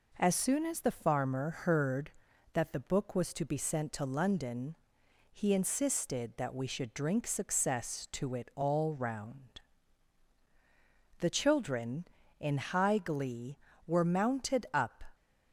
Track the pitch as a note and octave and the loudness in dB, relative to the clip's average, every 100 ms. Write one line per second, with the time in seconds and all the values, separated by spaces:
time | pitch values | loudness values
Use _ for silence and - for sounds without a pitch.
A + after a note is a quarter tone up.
0 | _ - F3+ - - C#4+ E4 E4 A#3+ - | _ 2 2 4 2 2 0 0 -2 0
1 | E3 D3 C3+ C3 D3 - - D#3+ C#3 C3 | 2 2 2 0 -2 -2 2 4 4 0
2 | D3 - _ _ _ E3 D#3+ D3+ - F#3 | -4 -16 _ _ _ -2 0 -4 2 0
3 | - F#3+ E3+ - D#3+ C#3+ - D#3 D3+ - | 2 -2 -2 -2 -4 -2 0 -2 -2 -4
4 | C#3 C3+ F#3+ F#3+ B2+ A#2+ C3+ E3 _ _ | -2 0 2 0 -2 -4 -6 -10 _ _
5 | _ _ _ - G#3 G3 F#3 - C#4 - | _ _ _ -2 2 2 2 0 0 0
6 | - B2+ A#2 - B2 B2+ C3 - B2 - | -2 -4 -4 -4 -4 -4 -6 -4 -6 -2
7 | D3 A3 - - G3 - D#3+ B2 - - | 0 0 0 -6 -2 0 2 0 -4 -10
8 | - - C#3 B2 A#2 - C#3+ D3+ D#3 D3 | -10 -6 -4 -4 -8 -2 2 2 0 0
9 | B2 A2 G#2+ C3+ B2+ - _ _ _ _ | -2 -4 -8 -14 -18 -20 _ _ _ _
10 | _ _ _ _ _ _ _ _ _ _ | _ _ _ _ _ _ _ _ _ _
11 | _ - F3 - C#4+ D4+ G3+ B2 A#2 C#3 | _ -2 0 4 4 4 2 -4 -2 -6
12 | - - - _ D3 C#3+ - F#3 G3 G#3+ | -8 -18 -20 _ -2 -2 0 2 4 2
13 | F3 D3 C3+ A#2 B2 D3 - - - E3+ | 0 -2 -2 -6 -10 -12 -20 -20 0 2
14 | E3+ F3+ A3 C4+ - B3+ - C#3+ A#2 - | 4 4 2 0 0 -2 2 0 0 -4
15 | - - _ _ _ | -14 -14 _ _ _